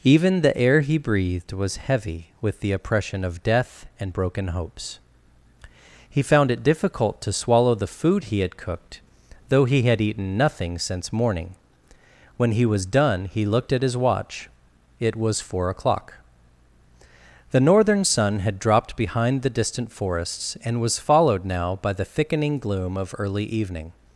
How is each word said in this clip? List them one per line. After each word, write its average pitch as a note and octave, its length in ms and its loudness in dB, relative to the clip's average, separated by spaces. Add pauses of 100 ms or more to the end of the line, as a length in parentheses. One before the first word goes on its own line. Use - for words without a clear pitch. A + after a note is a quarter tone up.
Even E3+ 380 6
the D3 160 4
air C3 240 4
he D3 160 0
breathed F#2+ 560 -2
was F#2+ 220 -4
heavy G2 520 -4 (140)
with G#2 180 -4
the G2+ 120 -2
oppression G2 520 -2
of F2 200 -6
death A#2 420 0 (140)
and F#2+ 160 -8
broken F#2+ 340 -4
hopes. E2 500 -8 (1080)
He - 140 -2
found C#3+ 300 4
it A#2 120 -2
difficult C3+ 600 0
to G#2 100 -4
swallow A#2+ 400 2
the G2+ 140 -2
food F#3+ 380 0
he G2+ 160 -2
had F2+ 160 -4
cooked, - 440 -12 (480)
though C3+ 160 4
he B2+ 180 2
had A#2 160 4
eaten G#2 380 -2
nothing F#2+ 400 -2
since F#2 360 -6
morning. F#2+ 420 -2 (840)
When A#2+ 140 2
he A2+ 140 2
was G#2 200 0
done G2 480 0
he G#2+ 120 0
looked A2+ 280 0
at B2+ 80 0
his B2 160 -2
watch. A2 540 -4 (480)
It A2+ 160 0
was A2 260 0
four F2+ 300 -4
o'clock. - 420 -4 (1400)
The C3+ 80 4
northern G3 440 4
sun G#2 380 0
had F#2+ 180 -2
dropped A2 360 2
behind B2 460 -2
the C3 80 -2
distant A2+ 420 -4
forests - 720 -6
and A#2+ 160 -2
was A#2 200 -2
followed D3 440 4
now F#2 380 -2
by G2+ 120 -2
the F#2 120 -4
thickening D3 540 -2
gloom F#2+ 380 -4
of F#2+ 200 -6
early G2+ 280 -4
evening. F#2 480 -6 (240)